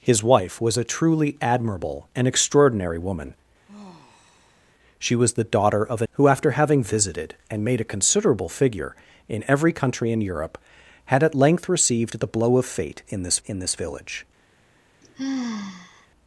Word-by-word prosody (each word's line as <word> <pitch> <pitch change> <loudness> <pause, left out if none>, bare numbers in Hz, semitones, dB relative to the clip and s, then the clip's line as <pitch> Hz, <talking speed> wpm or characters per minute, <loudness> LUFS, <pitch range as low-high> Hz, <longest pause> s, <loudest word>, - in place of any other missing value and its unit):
His 120 -4 +3
wife 115 -7 +3
was 115 +1 0
a 120 - -2
truly 155 -3 +1
admirable 115 -11 -3
and 125 0 0
extraordinary 120 - +3
woman. 85 -7 -8 1.6
She 120 - -1
was 120 -1 +3
the 115 - -1
daughter 110 -2 +1
of 115 0 -6
a 115 - -1
Who, 140 0 +5
after 135 +2 +3
having 150 -1 +2
visited, 105 -4 -2 0.2
and 105 -1 -5
made 125 +1 0
a 110 -1 -7
considerable 155 - +2
figure, 130 -9 -2 0.3
in 110 -1 -7
every 150 +5 +3
country 125 -6 -3
in 110 -1 -1
Europe, 85 -5 -7 0.5
had 130 +4 +3
at 160 -1 +2
length 150 +7 +3
received 115 -10 +2
the - - -3
blow 115 +3 +1
of 125 - -1
fate - - -8
in 95 - -8
this 90 -1 +2
in 100 -4 -8
this 90 -1 -2
village. - - -10
115 Hz, 155 wpm, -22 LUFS, 105-135 Hz, 1.6 s, Who